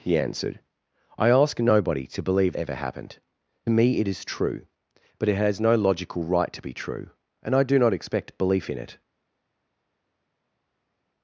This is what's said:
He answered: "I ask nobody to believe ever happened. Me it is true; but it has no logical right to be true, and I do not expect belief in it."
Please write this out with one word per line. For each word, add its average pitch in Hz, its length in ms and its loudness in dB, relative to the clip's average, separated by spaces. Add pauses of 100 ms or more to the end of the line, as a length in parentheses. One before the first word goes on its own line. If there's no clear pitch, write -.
He 87 140 2
answered: 60 420 -4 (560)
"I 110 140 2
ask 135 300 2
nobody 95 480 2
to - 160 -8
believe 95 320 2
ever 78 220 -6
happened. 67 440 -10 (500)
Me 113 300 4
it 107 80 0
is 98 160 -6
true; 60 420 -4 (540)
but 104 80 0
it 101 80 2
has 104 240 0
no 113 160 4
logical 92 480 0
right 87 300 0
to - 80 -14
be 65 100 -10
true, 55 380 -10 (340)
and 120 100 -2
I 135 100 4
do 135 140 2
not 120 140 4
expect - 460 -6
belief 95 320 0
in 65 80 -6
it." - 200 -12 (2250)